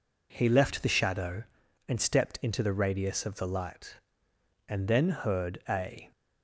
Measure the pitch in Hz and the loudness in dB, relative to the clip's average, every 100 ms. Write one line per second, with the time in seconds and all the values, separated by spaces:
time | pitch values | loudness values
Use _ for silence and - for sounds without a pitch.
0 | _ _ _ - 120 120 135 - - - | _ _ _ 0 4 6 4 0 0 2
1 | 98 95 90 92 - _ _ _ - 120 | 0 -2 -4 -6 -10 _ _ _ -4 -2
2 | - 135 - - 123 104 104 98 98 98 | 2 2 2 -4 -4 0 0 2 0 2
3 | 95 - 104 92 92 95 90 - - - | -2 -2 -6 -6 -4 -2 -4 -10 -20 -20
4 | _ _ _ _ _ _ - 101 95 117 | _ _ _ _ _ _ -6 -4 2 4
5 | 175 156 117 92 90 92 - 98 92 - | 2 0 0 0 -2 -6 -4 -4 -4 -10
6 | - _ _ _ | -18 _ _ _